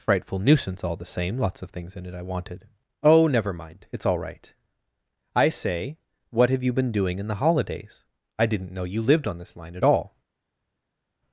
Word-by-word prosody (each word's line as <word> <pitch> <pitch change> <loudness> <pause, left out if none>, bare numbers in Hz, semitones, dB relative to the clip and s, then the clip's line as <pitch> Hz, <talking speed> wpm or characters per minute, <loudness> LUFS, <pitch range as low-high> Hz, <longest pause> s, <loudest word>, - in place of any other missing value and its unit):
"Frightful 95 - 0
nuisance, 100 -5 +3
all 85 -2 -2
the 85 - -12
same. 90 +5 -4
Lots 95 -8 -2
of 95 - -10
things 90 +1 -11
in 90 -1 -11
it 90 - -11
I 90 - -9
wanted." 90 0 -8 0.4
"Oh, 160 +2 +8
never 115 -9 0
mind, 85 +1 -14
it's - - -8
all - - +2
right. - - -11 0.8
I - - +6
say, 125 - -4 0.3
what 120 +1 +4
have 130 -1 0
you 125 -1 +1
been 130 -1 0
doing 95 -3 -1
in 100 - -6
the 105 - -3
holidays? 150 - -1 0.3
I 115 - +4
didn't 95 -5 -4
know 95 -1 -5
you 100 +5 -3
lived 145 +2 +4
on 95 -4 -4
this 85 - -15
line 85 0 -14
at 90 - 0
all." - - +3
95 Hz, 200 wpm, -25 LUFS, 90-125 Hz, 0.8 s, Oh